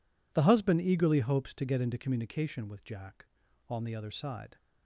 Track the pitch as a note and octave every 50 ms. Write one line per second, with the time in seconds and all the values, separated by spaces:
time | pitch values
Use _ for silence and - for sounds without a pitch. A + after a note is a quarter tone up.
0 | _ _ _ _ _ _ _ E3 C#3 F3 A#3+ A3 F#3+ G3 F3 E3 F3 F#3 F#3 E3
1 | F3 D#3+ D#3 D3 A2+ A#2+ C#3 C3+ C3 - - - C#3 B2+ C#3 B2+ B2 A#2+ A#2 A#2+
2 | - C3+ C3 A#2 A#2 - - D#3 D#3 D3+ - B2 A2 G2+ G#2 G2+ _ - A2 F#2+
3 | F#2+ F#2+ _ _ - _ _ _ _ _ _ _ _ _ A#2+ A2+ A#2 A#2 A2+ A2
4 | G#2+ G#2+ - - - C#3+ B2 G#2 G#2+ A2 - _ _ _ _ _ _